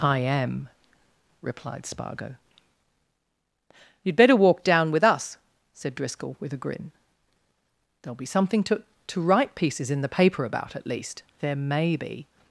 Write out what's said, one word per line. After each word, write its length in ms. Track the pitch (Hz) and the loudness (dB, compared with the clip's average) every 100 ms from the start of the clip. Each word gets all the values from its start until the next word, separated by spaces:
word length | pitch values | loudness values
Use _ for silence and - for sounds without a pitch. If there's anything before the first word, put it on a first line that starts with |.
"I 160 | 147 135 | 2 0
am," 500 | 127 139 123 123 135 _ _ _ _ _ _ _ | 0 0 -2 -4 -10 _ _ _ _ _ _ _
replied 420 | - - 123 - | -10 -10 -12 -14
Spargo. 520 | - - - 117 110 127 _ _ _ _ _ _ _ _ _ _ _ _ _ - - _ | -12 -12 -10 -10 -14 -16 _ _ _ _ _ _ _ _ _ _ _ _ _ -20 -20 _
"You'd 140 | 185 | -2
better 200 | 156 240 | 6 8
walk 280 | 247 190 175 | 8 6 6
down 280 | - 165 160 | 2 2 2
with 120 | 156 | 4
us," 340 | 226 147 - - _ _ _ | 4 2 -4 -16 _ _ _
said 180 | - 139 | -10 -10
Driscoll, 440 | 127 131 - 131 135 | -6 -8 -6 -12 -10
with 140 | 139 | -10
a 100 | 131 | -8
grin. 280 | 143 - - _ _ _ _ _ _ _ _ _ _ _ | -8 -10 -12 _ _ _ _ _ _ _ _ _ _ _
"There'll 140 | - | -14
be 100 | 120 | -12
something 380 | 131 190 190 220 | -2 0 2 0
to 200 | 196 214 _ _ | 0 -2 _ _
to 160 | - 185 | -10 -2
write 320 | 170 196 277 | 2 4 2
pieces 380 | - 147 - 127 | -2 -4 -2 -4
in 100 | 143 | -4
the 80 | 135 | -2
paper 340 | - 185 180 | 4 4 4
about. 320 | 120 - - | -6 -6 -8
At 120 | 139 - | -12 -8
least, 340 | 123 - - _ _ | -8 -8 -16 _ _
there 140 | 147 | -6
may 420 | 143 139 147 165 160 | -4 -2 0 0 -2
be." 280 | - 113 - _ _ | -6 -12 -16 _ _